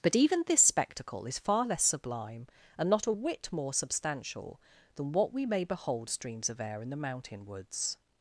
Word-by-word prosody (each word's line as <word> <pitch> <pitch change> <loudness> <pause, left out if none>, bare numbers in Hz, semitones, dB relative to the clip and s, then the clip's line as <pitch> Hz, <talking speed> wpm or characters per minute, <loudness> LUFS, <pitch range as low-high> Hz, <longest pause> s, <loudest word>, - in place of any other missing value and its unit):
But 170 +4 +3
even 310 +8 +5
this 330 -4 +10
spectacle - - +2
is - - -4
far 215 +4 +1
less 195 -8 0
sublime 120 -5 0 0.3
and 160 - -1
not 215 +3 +3
a - - +3
whit 240 +11 -3
more 140 -5 -5
substantial 145 -4 -3 0.3
than 145 0 -6
what 210 +7 +1
we 270 0 -2
may 200 -6 0
behold 125 - -5
streams 115 -2 -3
of 115 +1 -12
air 105 0 -7
in 125 - -9
the 140 - -7
mountain 130 -7 -8
woods. 95 -2 -5
145 Hz, 190 wpm, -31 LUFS, -, 0.3 s, this